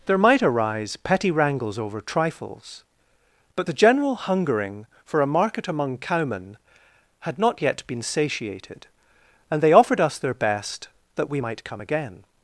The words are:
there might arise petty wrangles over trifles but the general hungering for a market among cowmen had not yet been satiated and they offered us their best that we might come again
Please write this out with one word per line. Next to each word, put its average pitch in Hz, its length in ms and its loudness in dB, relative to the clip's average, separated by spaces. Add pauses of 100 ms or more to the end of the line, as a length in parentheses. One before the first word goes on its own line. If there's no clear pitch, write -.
there 190 100 4
might 233 240 6
arise 110 560 0
petty 190 320 0
wrangles 139 480 0
over 107 240 -6
trifles 113 840 -4 (720)
but 180 120 -2
the 170 80 -4
general 262 420 6
hungering 107 720 -2 (180)
for 156 160 0
a 139 60 4
market 185 400 0
among 143 300 -4
cowmen 113 600 -4 (640)
had 151 180 -8
not 226 220 0
yet 131 260 -2
been 120 160 -6
satiated - 840 -6 (640)
and 156 100 0
they 156 120 6
offered 240 260 2
us 156 180 0
their 131 180 -4
best - 540 -4 (280)
that 147 120 -4
we 143 120 -4
might 113 260 -8
come 104 160 -12
again 120 460 -6 (180)